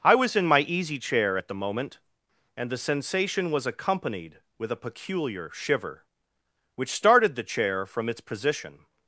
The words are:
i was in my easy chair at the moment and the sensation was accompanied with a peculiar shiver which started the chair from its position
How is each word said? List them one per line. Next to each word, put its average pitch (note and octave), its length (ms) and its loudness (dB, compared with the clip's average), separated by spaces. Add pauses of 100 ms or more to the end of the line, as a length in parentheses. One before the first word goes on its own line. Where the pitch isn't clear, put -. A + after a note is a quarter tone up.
i F#3 120 8
was B3+ 200 2
in F#3 120 4
my C#3+ 140 8
easy D#3+ 360 -4
chair G#2 400 2
at F#2+ 120 -2
the G2+ 80 -8
moment G2+ 440 -6 (560)
and A#2+ 140 -6
the B2+ 80 -4
sensation F3 720 -2
was C3+ 160 -2
accompanied A#2 720 -4 (180)
with A2+ 140 -6
a A#2 60 -2
peculiar A#2+ 760 -6
shiver G2+ 520 -4 (720)
which B2+ 100 -4
started A3 460 4
the A#2+ 80 -6
chair G2 420 -2
from A2+ 220 -4
its A#2 140 -6
position G#2 640 -6 (220)